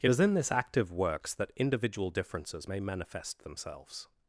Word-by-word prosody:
It 125 - +8
is 125 +5 +6
in 200 +1 +8
this 155 -7 +3
active 125 -6 +2
works 95 +2 0
that - - -3
individual 120 -8 +1
differences - - -5
may 95 0 -4
manifest 95 -3 -6
themselves. - - -10
120 Hz, 170 wpm, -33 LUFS, 95-130 Hz, -, It